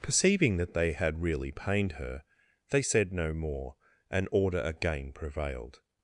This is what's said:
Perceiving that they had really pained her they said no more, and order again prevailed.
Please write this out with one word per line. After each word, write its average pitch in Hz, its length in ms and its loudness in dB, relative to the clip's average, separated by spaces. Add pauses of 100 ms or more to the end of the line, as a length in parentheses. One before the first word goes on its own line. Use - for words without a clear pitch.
Perceiving 175 560 4
that 87 160 0
they 82 200 2
had 80 280 0
really 71 300 0
pained 98 420 -2
her 65 300 -8 (460)
they 139 120 2
said 104 300 2
no 82 220 0
more, 71 420 -6 (340)
and 95 220 -2
order 95 300 2
again 76 500 -2
prevailed. 69 720 -8 (220)